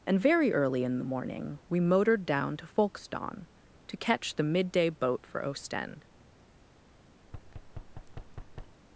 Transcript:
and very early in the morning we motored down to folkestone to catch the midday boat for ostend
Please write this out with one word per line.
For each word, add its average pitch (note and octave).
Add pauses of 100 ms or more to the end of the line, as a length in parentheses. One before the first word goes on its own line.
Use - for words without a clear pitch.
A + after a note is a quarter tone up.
and F#3+
very C#4+
early C3+
in B2+
the B2+
morning C3+ (100)
we F3
motored F#3+
down C#3+
to D#3
folkestone - (400)
to -
catch -
the D#3
midday F3
boat C3
for -
ostend - (3000)